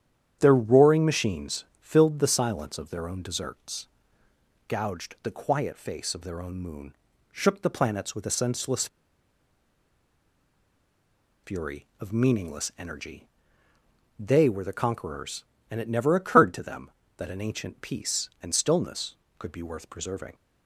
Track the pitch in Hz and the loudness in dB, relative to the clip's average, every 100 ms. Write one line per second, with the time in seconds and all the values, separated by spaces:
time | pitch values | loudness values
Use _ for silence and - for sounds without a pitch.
0 | _ _ _ _ 143 131 107 131 147 156 | _ _ _ _ 6 6 8 8 10 8
1 | 160 - 110 82 73 - - _ - 156 | 2 0 -2 -4 -8 -10 -12 _ 4 6
2 | 160 147 143 - 120 85 71 - 76 82 | 6 4 0 2 0 -4 -8 -12 -10 -8
3 | 82 92 85 82 69 - - - - _ | -6 -8 -8 -8 -8 -12 -12 -12 -12 _
4 | _ _ _ _ _ _ _ 107 107 87 | _ _ _ _ _ _ _ -4 -4 -6
5 | - - 113 - - 135 101 - - 80 | -12 -10 -10 -8 -2 0 0 -6 -10 -8
6 | - 87 85 85 87 92 90 73 69 _ | -8 -8 -8 -10 -8 -8 -8 -10 -14 _
7 | _ _ _ - 202 196 175 - 123 101 | _ _ _ 0 0 0 -6 0 0 0
8 | - 107 107 - 123 123 - 127 - _ | -6 -8 -4 -2 -2 -2 -4 -4 -4 _
9 | _ _ _ _ _ _ _ _ _ _ | _ _ _ _ _ _ _ _ _ _
10 | _ _ _ _ _ _ _ _ _ _ | _ _ _ _ _ _ _ _ _ _
11 | _ _ _ _ - 92 76 71 _ _ | _ _ _ _ -10 -6 -6 -8 _ _
12 | 98 113 131 113 85 73 - - 85 73 | -6 2 2 2 -2 -8 -10 -8 -12 -12
13 | 80 76 _ _ _ _ _ _ _ _ | -14 -16 _ _ _ _ _ _ _ _
14 | _ - 104 139 147 98 92 - 120 113 | _ -14 4 6 6 2 -8 -2 -2 -2
15 | 82 71 65 - _ _ _ 110 110 117 | -8 -10 -10 -12 _ _ _ -8 -2 0
16 | 131 180 185 160 104 - - 65 65 _ | 2 0 6 6 6 0 -10 -12 -16 _
17 | _ _ 85 95 107 107 101 - - 131 | _ _ -8 -6 -6 -6 -10 -12 -10 -8
18 | - - - _ 90 - - 165 113 - | -4 -6 -6 _ -4 -2 2 2 0 -6
19 | - _ _ _ 87 85 82 80 - - | -12 _ _ _ -12 -8 -8 -10 -12 -10
20 | 92 95 - - _ _ | -8 -8 -10 -16 _ _